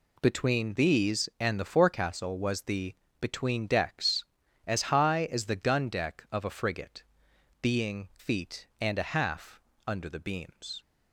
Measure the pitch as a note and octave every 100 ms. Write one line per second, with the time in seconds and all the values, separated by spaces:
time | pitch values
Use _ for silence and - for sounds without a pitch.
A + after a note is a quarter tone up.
0 | _ _ B2+ - C3 A#2+ A2 G2+ D#3+ C3+
1 | G2+ G#2+ - _ A#2 G#2 F#2+ D#3 F3+ -
2 | F2 - F#2 F#2 G2+ G2 - G2 F#2 -
3 | _ _ - - B2+ A#2+ G#2+ A#2 D#2+ -
4 | - - - _ _ _ - A2+ - C#3
5 | D3+ D#3+ E3 A#2+ G#2 G2+ B2 C#3 C3 G2
6 | D#2+ - - G#2+ G2 - G#2+ F2 - -
7 | _ _ _ _ _ _ A#2+ A#2+ G#2+ G2+
8 | G2 - - G#2 E2 - - _ A2 G2+
9 | F2+ D#3 A2 D#2+ - - _ _ - G2+
10 | E2+ D#2+ G2+ F#2 D#2 _ - - _ _
11 | _